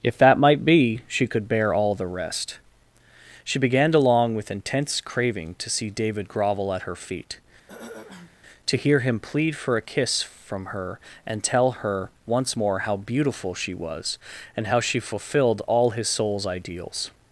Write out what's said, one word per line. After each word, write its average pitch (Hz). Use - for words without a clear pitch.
If 117
that 131
might 143
be 135
she -
could 107
bear 110
all 104
the 92
rest. 90
She -
began 135
to 160
long 120
with 107
intense 135
craving 98
to -
see -
David 107
grovel 101
at 92
her 90
feet, -
to 135
hear 143
him 120
plead 151
for 120
a 107
kiss -
from 98
her, 92
and 110
tell 127
her 98
once 123
more 101
how 104
beautiful 113
she -
was, 80
and 110
how 123
she -
fulfilled 113
all 120
his 110
soul's 101
ideals. 90